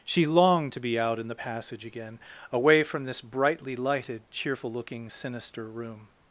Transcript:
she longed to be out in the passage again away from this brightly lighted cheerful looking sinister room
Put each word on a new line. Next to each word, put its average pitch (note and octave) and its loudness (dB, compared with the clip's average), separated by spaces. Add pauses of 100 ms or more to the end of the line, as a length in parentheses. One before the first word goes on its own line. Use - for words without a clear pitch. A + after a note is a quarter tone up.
she E3+ 4
longed E3 6
to C3+ -10
be A#2+ -2
out A#2 0
in A2+ -8
the A#2 -6
passage A2+ -8
again A2+ -12 (300)
away D3+ 6
from D3 -4
this B2+ -6
brightly C3+ 0
lighted B2 -2
cheerful C3 -4
looking A#2 -8
sinister A#2 -8
room A2 -12 (220)